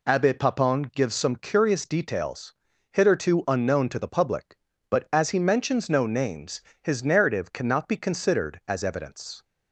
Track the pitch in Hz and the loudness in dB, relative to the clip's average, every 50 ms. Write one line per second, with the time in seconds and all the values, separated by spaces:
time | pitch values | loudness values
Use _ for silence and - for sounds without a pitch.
0 | _ - 135 135 131 139 131 - - 127 - - 135 127 131 139 147 127 _ - | _ 0 2 4 4 2 2 2 0 0 2 2 2 2 2 0 -2 -4 _ -2
1 | 135 117 - - - 135 123 120 - - - 208 220 220 202 160 - _ 156 165 | -2 0 0 -2 -2 -2 -2 -4 -8 0 2 2 2 2 0 -2 -2 _ -4 -4
2 | 170 - 117 92 78 67 62 - - - _ _ _ _ _ _ _ _ _ - | -4 -4 -4 -4 -4 -6 -8 -12 -18 -20 _ _ _ _ _ _ _ _ _ 4
3 | 196 202 185 180 - 180 175 170 - - 135 127 120 123 139 143 131 117 - 117 | 6 6 6 4 4 2 2 2 2 0 0 2 2 2 2 2 0 -2 -2 -6
4 | 104 95 - 175 180 123 92 71 _ _ - _ _ _ _ _ _ _ - 131 | -8 -4 0 -2 0 0 -2 -6 _ _ -20 _ _ _ _ _ _ _ -2 -2
5 | - _ - 156 160 - - 185 175 185 208 247 - - 269 240 - - 156 139 | 0 _ 2 2 2 2 0 0 2 2 0 0 0 -2 -2 -2 0 0 0 0
6 | 123 110 110 123 135 110 82 73 73 73 - - _ _ _ _ _ 165 143 120 | 2 0 0 -2 -2 -4 -6 -10 -12 -14 -16 -16 _ _ _ _ _ -4 -4 -2
7 | 120 143 165 202 202 147 107 95 85 - - - 127 120 127 151 - - 220 - | 0 2 2 4 4 2 0 -2 -4 -6 -8 -4 -2 0 0 -2 0 -4 -6 -4
8 | - 196 175 - - 196 175 113 80 76 - - _ - 98 90 101 92 - 87 | -2 -4 -4 -2 0 0 0 0 -2 -4 -8 -12 _ -6 -4 -2 -4 -4 -4 -6
9 | 76 69 _ - - - - - _ _ _ _ _ _ | -10 -10 _ -16 -16 -16 -16 -18 _ _ _ _ _ _